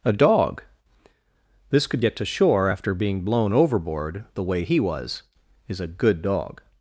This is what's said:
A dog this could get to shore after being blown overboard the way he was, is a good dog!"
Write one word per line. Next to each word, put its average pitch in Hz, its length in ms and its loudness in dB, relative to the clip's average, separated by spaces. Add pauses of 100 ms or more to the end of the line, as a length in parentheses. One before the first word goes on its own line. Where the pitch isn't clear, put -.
A 113 100 2
dog 120 500 2 (1080)
this - 160 2
could 123 140 -2
get 110 160 0
to 104 100 -6
shore 101 440 2
after 98 280 -2
being 98 260 -2
blown 104 320 0
overboard 87 720 0 (100)
the 101 80 -6
way 90 200 -2
he 160 160 0
was, 78 440 -4 (440)
is 95 140 -8
a 87 60 -6
good 90 340 0
dog!" 87 400 -4 (200)